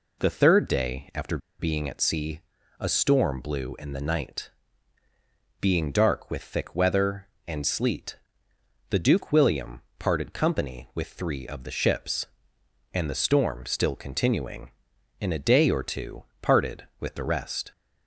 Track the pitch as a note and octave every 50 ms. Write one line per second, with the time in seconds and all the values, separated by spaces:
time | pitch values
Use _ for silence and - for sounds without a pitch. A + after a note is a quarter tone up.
0 | _ _ _ _ - F2+ - - C#3+ D3 F#3 G#3 A#2 - D#2 C2+ B1+ B1+ B1+ C#2
1 | - - _ D2 C#2 - E2 C#2+ _ _ _ _ - E2 D#2 D2+ D2+ C#2+ - -
2 | - - - D#2 D2+ D#2 D2+ D2+ _ _ _ _ _ _ _ _ - E2 - -
3 | - - C#3 C3+ G#2 D2+ C2+ C2 - D2 D2 C#2 C2 B1+ C2+ - D2 D2 C#2 C2+
4 | C#2+ D2+ E2 D#2+ C2+ - - - - - _ _ _ _ _ _ _ _ _ _
5 | _ _ _ _ _ _ _ _ _ _ _ _ - G2 F#2 E2+ D#2+ D2+ C2 G#2
6 | A2 G#2 D2+ - - _ D#2+ C#2 - - - D#2+ - - - F2 F2+ F#2 F2+ G2
7 | G2 G2 G2 G2 - _ _ _ _ - D#2+ - C#3 - - - A#2+ B2+ A#2+ -
8 | _ - - _ _ _ _ _ _ _ _ _ _ _ _ _ _ _ - F#2+
9 | E2+ B2 E3 G3 - - D3 D#3 C#3+ G#2+ D#2+ C2+ A#1+ A#1 A#1 - _ _ _ _
10 | - - F2 D2+ D2+ C#2 _ - D3+ E3+ - - D2 C2 B1+ B1+ B1+ _ _ E2
11 | - - - - F2+ E2+ D2 C2+ B1+ B1 C#2+ C2+ B1+ - - - - A#2 D2+ -
12 | - - - - - _ _ _ _ _ _ _ _ _ _ _ _ _ - F#2
13 | E2 D2 C2 - - - C#3+ C#3+ A#2+ D2+ A#1+ A#1+ B1+ - - - F2+ D#2 C#2 -
14 | - C#2 C#2 - - B2 A#2 D#2 C2+ A1 G1+ A1 A1+ A#1 _ _ _ _ _ _
15 | _ _ _ _ G#2+ F#2+ E2 D2+ C#2+ - A#2+ C#3+ D#3+ A#2+ D#2+ C2+ B1+ - - C#2
16 | A#1+ A1+ G#1 A1 - _ _ _ - - C#3 A2 D2 B1+ - - - _ _ _
17 | D#2 - _ - C2 D2 E2 C#2+ - - - - - - _ _ _ _ _ _
18 | _